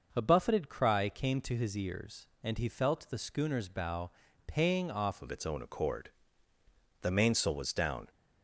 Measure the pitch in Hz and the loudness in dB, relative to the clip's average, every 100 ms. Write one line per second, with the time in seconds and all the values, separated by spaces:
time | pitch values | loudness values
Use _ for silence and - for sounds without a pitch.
0 | _ - 110 175 - 214 143 - 120 104 | _ -4 6 6 6 0 -2 0 4 4
1 | 101 - 131 135 - 117 117 101 95 87 | 2 -2 -2 -2 -2 -2 -2 -2 -4 -6
2 | 107 - - _ 117 113 120 - 131 160 | -10 -16 -20 _ -4 -2 -2 0 0 0
3 | - 117 - - 156 131 95 95 85 85 | -4 -8 -6 -2 0 -2 -4 -4 -4 -4
4 | 87 - - _ - 147 170 180 180 104 | -6 -12 -20 _ -6 0 2 2 -2 -2
5 | 101 - - - 82 73 57 - 76 57 | -2 -2 -10 -6 -4 -4 -6 -2 -2 -2
6 | - _ _ _ _ _ _ _ _ _ | -10 _ _ _ _ _ _ _ _ _
7 | 90 95 117 110 - 71 67 - 78 62 | 0 4 4 4 0 -2 -4 0 0 -2
8 | 52 _ _ _ | -8 _ _ _